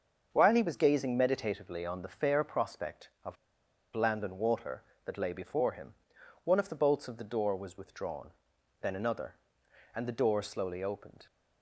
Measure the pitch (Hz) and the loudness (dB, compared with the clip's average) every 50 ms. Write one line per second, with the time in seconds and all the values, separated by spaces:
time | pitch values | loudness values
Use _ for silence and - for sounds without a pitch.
0 | _ _ _ _ _ _ _ 139 165 202 233 233 220 175 147 - 160 147 147 139 | _ _ _ _ _ _ _ 6 6 8 8 6 2 2 2 4 4 6 6 4
1 | 131 127 123 123 127 127 135 - - 107 98 - 95 - 87 85 85 87 90 92 | 2 0 2 2 4 2 2 0 0 -4 -4 -4 -6 -8 -6 -4 -4 -4 -4 -6
2 | 90 - - - - 143 143 147 151 151 - 135 113 - - _ 85 78 - _ | -8 -10 -4 0 0 2 2 2 0 0 0 -2 -2 -2 -4 _ -8 -8 -8 _
3 | - - _ _ _ 92 85 _ _ _ _ _ _ _ _ _ _ _ - 113 | -20 -20 _ _ _ -14 -14 _ _ _ _ _ _ _ _ _ _ _ -2 0
4 | 113 113 107 107 101 92 92 95 110 113 117 - - 71 65 - _ _ _ _ | 2 2 2 0 -4 -6 -4 0 2 2 2 0 -2 -10 -10 -10 _ _ _ _
5 | _ - - 98 98 90 85 - 90 - - 151 127 113 - - 71 - - _ | _ -10 -4 -2 -4 -4 -4 -6 -10 -4 -2 0 0 0 -2 -6 -14 -14 -16 _
6 | _ _ _ - - - - _ _ 160 180 202 202 - 165 143 151 143 147 143 | _ _ _ -20 -20 -20 -20 _ _ 2 2 2 2 -2 0 2 4 4 4 2
7 | - - 117 117 113 101 123 113 104 104 98 92 98 92 90 - 98 - _ - | -2 -10 -8 -8 -8 -2 -2 0 2 2 0 -2 -4 -10 -10 -12 -16 -14 _ -6
8 | 101 87 78 69 60 - - _ _ _ _ _ _ _ _ _ - 101 95 95 | -6 -6 -6 -8 -10 -14 -20 _ _ _ _ _ _ _ _ _ -4 -2 -2 0
9 | 107 117 113 - 67 - - _ _ _ _ _ _ _ _ - - _ - 113 | -2 -2 -2 -2 -6 -10 -10 _ _ _ _ _ _ _ _ -20 -20 _ -8 -6
10 | 123 120 117 117 131 113 104 104 101 - - 110 95 92 90 90 95 98 104 - | -6 -4 0 2 2 2 2 2 -2 -4 -4 -4 -4 -4 -4 -4 -4 -4 -6 -6
11 | - - - - - - _ _ _ _ _ _ | -12 -20 -20 -20 -20 -20 _ _ _ _ _ _